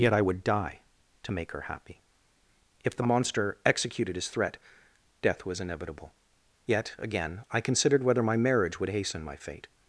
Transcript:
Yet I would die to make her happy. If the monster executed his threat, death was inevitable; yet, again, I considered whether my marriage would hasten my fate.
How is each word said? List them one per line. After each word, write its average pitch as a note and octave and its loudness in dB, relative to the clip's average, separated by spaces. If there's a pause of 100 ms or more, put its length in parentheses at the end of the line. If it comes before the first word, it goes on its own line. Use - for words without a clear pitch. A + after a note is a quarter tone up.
Yet A2+ 4
I G#2 4
would F#2 0
die G#2 -2 (420)
to - -8
make E2+ -6
her D2 -10
happy. - -14 (840)
If - -2
the B2 10
monster A#2+ 2
executed A#2 0
his F2 -6
threat, - -2 (640)
death - 0
was F2+ -6
inevitable; E2+ -10 (500)
yet, A2 0
again, G2 -6 (100)
I A#2 0
considered C3+ 2
whether B2 4
my A2+ 2
marriage A2+ 2
would F#2+ -2
hasten F#2+ -4
my D2 -12
fate. - -14 (220)